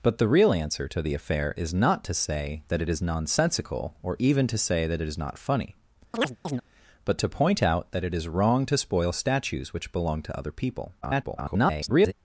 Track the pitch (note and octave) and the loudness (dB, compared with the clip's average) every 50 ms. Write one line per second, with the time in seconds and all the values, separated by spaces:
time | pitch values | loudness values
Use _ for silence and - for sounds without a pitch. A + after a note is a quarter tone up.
0 | - A#2+ A2 - A#2 G#2 B2 F3+ G#3+ G3+ G#2+ E2+ D#2 D2+ - - C#2 - - F2 | 2 2 4 4 2 4 6 6 6 6 4 2 0 -2 -4 -6 -6 -4 -4 -2
1 | D2+ D#2 C#2+ D2 - - D#2+ D2+ D2 D2 - - F2 E2 F2 F2+ A2+ D3+ F#3+ - | 0 0 -2 -2 -2 -2 -2 0 0 -2 -4 -4 -4 -2 2 2 2 2 2 0
2 | - - E2+ - - - D#2 D2 D2 C#2+ D2+ D2+ - - F2 D#2+ E2 D#2 E2+ D2+ | -2 -4 -4 -2 -2 -2 -2 -4 -4 -6 -8 -8 -4 -4 -2 -2 0 -2 -2 -2
3 | F2+ E2+ D#2+ D#2+ D#2+ - - - D#3+ E3+ - - - - - - - - - - | -2 -2 -2 -2 -2 -2 0 0 0 0 0 -4 -4 -4 -6 -6 -6 -8 -10 -8
4 | - F2+ F2+ - B2 C3+ D3 C#3 C3 A#2 A2+ G#2 - - F#2 E2 E2 D#2+ E2+ D#2 | -6 -6 -2 0 2 2 4 4 2 0 0 -2 0 0 0 0 2 0 0 -2
5 | D#2+ D#2 D2 D#2 D2+ C#2 - - - - C#3 A#2+ - - - _ _ _ _ _ | -2 -4 -4 -6 -6 -8 -8 -8 -4 -2 -2 -2 -2 -6 -12 _ _ _ _ _
6 | - _ - A#3 B3+ C#3 A#2+ _ _ - C#3 B2 _ _ _ _ _ - _ _ | -18 _ -4 -4 -2 -4 -4 _ _ -6 -6 -6 _ _ _ _ _ -20 _ _
7 | _ - F#2+ - - F#2+ - - C#3+ F3 G3+ - G#2 E2+ E2 F2 - _ - F2+ | _ -2 0 0 0 -4 2 2 2 2 4 4 4 4 2 2 -2 _ -4 -4
8 | E2 F2+ E2+ E2 D#2+ E2+ D#2+ F#2 G2+ A2 A#2+ C3 C#3 - C#3+ C#3 - - G#2 F2 | -2 0 -2 -2 -2 0 0 2 4 4 4 2 2 2 0 -2 0 0 0 2
9 | E2+ F2 F2+ - - C3 C3 C3+ - - - C2+ C2 - - E2+ - - - F2+ | 2 2 0 -2 -2 0 0 0 -2 -4 -6 -6 -6 -6 -8 -8 -8 -4 -4 -2
10 | E2+ D#2+ D#2 D#2 D2+ - - - D2+ D2+ - - - B2+ - - - - - _ | 0 0 0 -2 -4 -6 -8 -6 -6 -8 -6 -4 -4 -4 -4 -4 -10 -10 -10 _
11 | - C#2+ C3 C#3 - - - - C#2+ - - F#2+ B2+ F#3 - D#3 - - A2 E3 | -4 -2 -2 -2 -2 -4 -8 -6 -6 -4 0 2 2 2 0 -2 -2 2 4 4
12 | G#3 G3+ - _ | 4 4 2 _